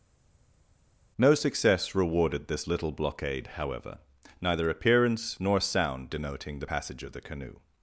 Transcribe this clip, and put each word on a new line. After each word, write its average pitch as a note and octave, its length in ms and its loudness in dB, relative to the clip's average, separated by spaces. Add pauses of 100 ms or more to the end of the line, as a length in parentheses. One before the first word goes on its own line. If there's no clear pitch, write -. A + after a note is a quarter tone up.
(1160)
No C3 160 8
success A#2 640 2
rewarded E2 540 2
this D2+ 180 -4
little E2 240 -2
blockade, C#2 640 -6
however, C2+ 440 -8 (420)
neither E2 280 0
appearance A#2 720 2
nor F#2+ 220 2
sound C2 480 -2
denoting C#2+ 500 -8
the C#2+ 80 -8
passage C#2+ 400 -8
of - 120 -14
the C#2 80 -12
canoe. C#2 340 -12 (280)